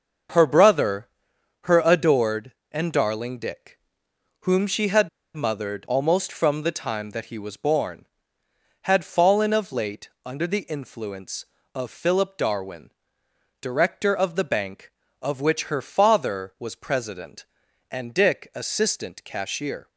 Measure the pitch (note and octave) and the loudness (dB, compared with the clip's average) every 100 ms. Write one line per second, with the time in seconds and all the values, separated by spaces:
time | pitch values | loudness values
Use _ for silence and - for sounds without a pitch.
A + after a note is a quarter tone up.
0 | _ _ _ E3+ D#3 D3 G#3+ D#3+ A2+ G2 | _ _ _ 2 4 8 6 6 -2 -4
1 | - _ _ _ _ _ - E3+ D#3+ F3 | -10 _ _ _ _ _ 4 4 6 4
2 | E3 C3+ A2 A2 A#2 _ _ D3+ E3+ C#3+ | 4 4 2 -2 -8 _ _ -6 -2 0
3 | G#2+ A2 A#2+ B2+ G#2+ - - _ _ _ | 0 -2 -6 -6 -8 -8 -20 _ _ _
4 | _ _ _ _ - F#3 G3+ - G#3 G#3 | _ _ _ _ 0 2 0 -2 2 2
5 | F#3 _ _ D#3 A#2 G#2 G2+ G2+ - C3 | 0 _ _ -4 -4 -2 -6 -8 -2 -2
6 | D3+ F#3 - - D#3 D3+ D3+ - C3 G#2+ | 2 0 -2 0 0 0 -4 -6 -6 -6
7 | G#2+ A2 - A2+ G#2 - D3 D3+ G2+ E2+ | -6 -10 -10 -10 -10 -6 -2 -2 -2 -10
8 | _ _ _ _ _ _ _ _ - F#3+ | _ _ _ _ _ _ _ _ 0 0
9 | - - F3+ G3+ G#3+ G#3+ G3 B2+ G#2+ G#2 | 0 2 4 4 2 0 -2 -4 -4 -6
10 | - _ B2+ C#3 E3+ G3+ - D3 B2+ - | -16 _ -14 -8 -4 -4 -4 -8 -8 -10
11 | G#2+ G2 F#2 - - _ _ C3 B2 - | -8 -8 -12 -14 -14 _ _ -10 -10 -2
12 | E3+ F#3 F#3+ - A#2+ G2+ F#2+ E2+ B1 _ | 0 2 0 -2 -2 -2 -6 -12 -18 _
13 | _ _ _ _ _ _ B2+ B2+ F3+ _ | _ _ _ _ _ _ -6 0 0 _
14 | G3+ F#3+ F#3 E3 D#3+ A2 G2 F#2 - _ | -2 0 0 -2 -2 -2 -4 -12 -20 _
15 | _ _ C3+ C3 D3+ D#3 - C#3+ - - | _ _ -6 0 0 0 -4 -6 -2 4
16 | G#3 G#3+ B2 G2 F#2+ _ A#2 - - C3+ | 6 4 2 -4 -8 _ -12 -10 -4 -2
17 | G#2+ F2+ D#2+ - - _ _ _ _ B2+ | -2 -10 -12 -16 -20 _ _ _ _ -10
18 | A#2+ A#2+ G3 - - B2+ - - G#3+ - | -4 2 2 2 -8 -12 -8 -2 -2 -2
19 | G2+ F2+ - G#2 G2 - C#3+ F#2+ - | -10 -12 -10 -8 -6 -6 -6 -8 -12